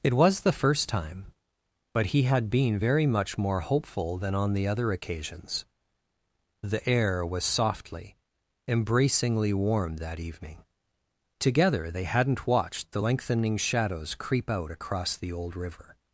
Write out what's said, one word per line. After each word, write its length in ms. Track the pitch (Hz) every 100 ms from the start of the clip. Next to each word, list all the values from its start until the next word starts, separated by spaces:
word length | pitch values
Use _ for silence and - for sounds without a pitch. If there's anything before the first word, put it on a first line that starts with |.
It 100 | 143
was 240 | 123 175 190
the 120 | 196
first 380 | - 131 147 -
time, 420 | 101 80 92 98 _ _ _ _ _ _
but 140 | 113 101
he 160 | 143
had 260 | 127 131 110
been 300 | 123 131 104
very 280 | 113 147
much 320 | 151 107 98 -
more 220 | 98 95
hopeful 580 | 78 143 - - 82 92
than 160 | 98
on 200 | 98 101
the 120 | 101
other 280 | 98 107 120
occasions. 720 | 95 - 80 73 87 - - - _ _ _ _ _ _ _ _ _
The 240 | 104 107 -
air 380 | 123 107 90
was 180 | 87 90
softly, 720 | - - 110 - - 85 95 _ _ _ _ _
embracingly 880 | - 117 107 117 139 - 120 110 107
warm 440 | 98 101 110 85 80
that 200 | 80 82
evening. 460 | 82 80 80 78 - _ _ _ _ _ _ _
Together 540 | 139 123 185 113 82
they 140 | 87
hadn't 420 | 87 120 131 131 -
watched 440 | 120 87 - -
the 100 | 104
lengthening 580 | 110 127 - 117 110 104
shadows 560 | - 120 107 85 -
creep 380 | - - 127 -
out 200 | 104 78
across 460 | 80 - 98 87
the 160 | - 90
old 240 | 87 87
river. 400 | 90 90 82 - - _